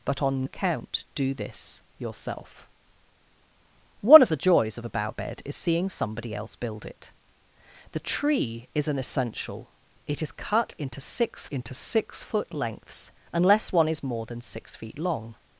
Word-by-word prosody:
But 140 +1 -3
on 135 -1 -1
account 130 - -4
do 135 -1 -1
this - - -4 0.2
yourself. - - -9 1.3
One 300 +9 +11
of 255 - +5
the 160 - -1
joys 130 -10 +2
of 120 - -10
a 120 - -8
bough - - -4
bed - - -8
is - - -2
seeing 170 +3 +6
somebody 110 - 0
else 110 +2 -7
build 110 -3 -8
it. - - -14 0.8
The - - -5
tree 125 - -1
is 150 0 -1
an 145 -2 -2
essential. 130 -2 -1 0.4
It 145 +2 -4
is 155 - -1
cut 225 +3 -2
into 140 -2 -5
six 235 - +3
into 130 -3 -6
six 220 - +1
foot 210 -1 -5
lengths 115 -7 -4 0.2
unless 190 +5 +5
one 165 -3 +3
is 160 -2 0
more 115 -4 -5
than 120 +1 -10
six 115 -2 +2
feet 115 +6 -13
long. 115 -11 -5
135 Hz, 160 wpm, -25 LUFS, 115-170 Hz, 1.3 s, One